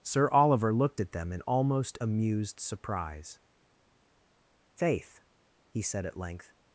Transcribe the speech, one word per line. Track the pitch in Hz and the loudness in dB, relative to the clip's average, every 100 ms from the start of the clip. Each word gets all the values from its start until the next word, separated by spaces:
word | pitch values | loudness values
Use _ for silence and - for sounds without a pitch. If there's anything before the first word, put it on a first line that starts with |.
Sir | - 135 143 | -2 0 4
Oliver | 139 147 127 110 | 6 6 6 4
looked | 113 139 - | 2 2 0
at | 95 | -4
them | 87 85 | -4 -6
in | 90 | -6
almost | - 127 135 135 127 - | -2 0 2 0 -2 -4
amused | 113 107 110 107 104 - | -2 0 0 0 -4 -8
surprise. | - 104 - 95 80 76 78 - _ _ _ _ _ _ _ _ _ _ _ _ _ - | -10 -10 -6 -6 -6 -10 -14 -20 _ _ _ _ _ _ _ _ _ _ _ _ _ -2
"Faith!" | 170 110 - - _ _ _ _ _ | 0 0 -4 -20 _ _ _ _ _
he | 110 | -8
said | - 101 | -4 -4
at | 90 - | -6 -8
length. | 90 87 - _ _ | -10 -10 -16 _ _